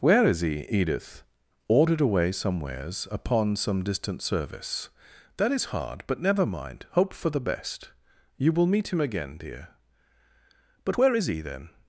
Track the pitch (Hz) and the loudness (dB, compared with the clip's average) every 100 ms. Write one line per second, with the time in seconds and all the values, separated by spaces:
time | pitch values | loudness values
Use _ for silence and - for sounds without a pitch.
0 | 139 226 202 85 85 76 - 107 85 71 | 6 6 6 4 0 -2 0 0 2 0
1 | - - _ _ _ _ - 120 160 156 | -4 -20 _ _ _ _ 2 4 4 4
2 | 135 98 85 98 107 90 71 65 76 95 | 4 4 2 0 -2 -2 -4 -6 -8 -8
3 | - 107 - 117 104 104 - 95 95 98 | -6 -6 0 0 2 0 -2 -2 -2 -4
4 | - 78 - 90 73 - - - - _ | -4 -6 -2 -2 -2 -8 -10 -10 -10 _
5 | - - _ - 220 277 - 85 60 60 | -20 -20 _ -2 0 0 -2 -4 -4 -8
6 | - 131 185 202 151 82 67 62 - - | -6 -2 0 2 0 -2 -8 -12 -2 0
7 | 190 - 165 147 120 64 - - - _ | 0 0 -2 -2 -2 -4 -6 -12 -16 _
8 | _ _ _ _ 139 165 175 208 208 175 | _ _ _ _ 2 4 2 2 0 -2
9 | 143 101 71 78 78 62 85 _ _ _ | -2 -2 -6 -10 -10 -10 -14 _ _ _
10 | _ _ _ _ _ _ _ _ - 185 | _ _ _ _ _ _ _ _ -4 4
11 | 262 233 156 80 76 67 78 _ | 4 4 0 -2 -4 -10 -14 _